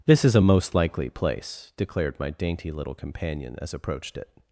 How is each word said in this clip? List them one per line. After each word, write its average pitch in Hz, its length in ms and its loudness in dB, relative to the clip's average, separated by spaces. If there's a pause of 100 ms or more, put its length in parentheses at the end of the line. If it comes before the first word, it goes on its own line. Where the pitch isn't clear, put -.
"This 156 200 6
is 117 100 4
a 110 60 8
most 95 340 4
likely 82 360 0
place," - 640 -8
declared 82 440 -4
my 71 100 -6
dainty 85 420 -6
little 69 240 -10
companion 73 680 -10
as - 140 -10
approached - 420 -10
it. - 140 -12 (220)